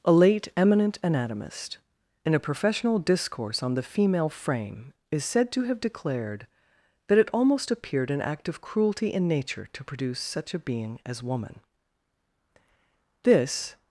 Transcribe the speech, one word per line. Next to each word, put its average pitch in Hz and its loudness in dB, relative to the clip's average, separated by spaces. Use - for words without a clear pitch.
A 175 4
late 185 6
eminent 208 4
anatomist, 120 -4
in 160 4
a 151 4
professional 214 0
discourse 156 -2
on 127 0
the 127 -2
female 185 2
frame, 117 -6
is 147 -2
said 240 0
to 254 -2
have 240 -4
declared, 120 -6
that 208 6
it 214 4
almost 262 2
appeared 135 -2
an 143 -2
act - -4
of 165 -8
cruelty 214 0
in 180 0
nature 135 -2
to - -16
produce 127 -6
such - -8
a 180 -6
being 117 -6
as 120 -8
woman. 123 -6
This 151 2